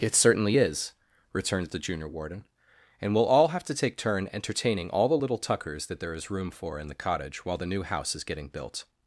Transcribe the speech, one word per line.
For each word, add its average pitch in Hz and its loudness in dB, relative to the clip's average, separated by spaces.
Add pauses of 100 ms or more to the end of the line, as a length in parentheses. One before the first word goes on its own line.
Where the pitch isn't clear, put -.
"It 110 0
certainly 107 6
is," 90 0 (400)
returned 92 -2
the 87 -8
junior 80 -6
warden, 80 -10 (560)
"and 101 0
we'll 110 6
all 151 8
have 175 -6
to 151 -4
take 135 0
turn 98 0
entertaining 104 -2
all 110 4
the 160 4
little 127 0
Tuckers 76 -4
that 87 -8
there 85 -6
is 80 -10
room 95 -4
for 78 -8
in 76 -8
the 71 -10
cottage 73 -4
while 87 -2
the 87 -6
new 95 -2
house 82 -4
is 78 -8
getting 78 -8
built." 69 -10 (220)